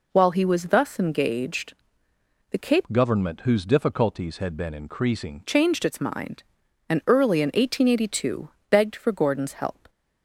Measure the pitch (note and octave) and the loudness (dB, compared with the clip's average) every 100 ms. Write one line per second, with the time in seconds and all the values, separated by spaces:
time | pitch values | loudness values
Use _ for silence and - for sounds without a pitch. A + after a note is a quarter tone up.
0 | _ F#3+ F#3 E3+ F#3+ F3 F3 A3 C#4+ - | _ 4 4 4 0 0 2 2 2 -2
1 | F3 D3 C3+ A#2 C3 - - _ _ _ | -2 0 -2 -2 -6 -8 -10 _ _ _
2 | _ _ _ _ _ G3 - E4 - A#2 | _ _ _ _ _ -8 0 0 2 0
3 | B2 G#2+ F#2 D#2+ C3 A#2 F2 D3 D3 - | 2 2 0 -2 0 0 2 2 2 0
4 | A2 - E2+ - F#2 D#2 E2+ D2+ D2 - | -2 -2 -8 -6 -6 -4 -8 -8 -12 -4
5 | B2 A2+ D#2+ D2+ - D4 E4+ D#4+ D#3 - | -2 -2 -6 -12 -2 0 0 0 -4 -4
6 | C3+ - - - _ _ _ _ _ D#3+ | -6 -6 -10 -14 _ _ _ _ _ -2
7 | - B3+ C4 D#3+ D3 - C4 - B3+ A#3+ | 4 4 4 2 0 0 -2 2 2 2
8 | A3 - B2+ F2+ - _ _ G#3 G#3+ - | -2 -4 -4 -6 -10 _ _ 2 2 -2
9 | - G3+ D3 C3+ C#3 - C3+ _ _ _ | -6 0 0 0 -6 -6 -8 _ _ _
10 | _ _ | _ _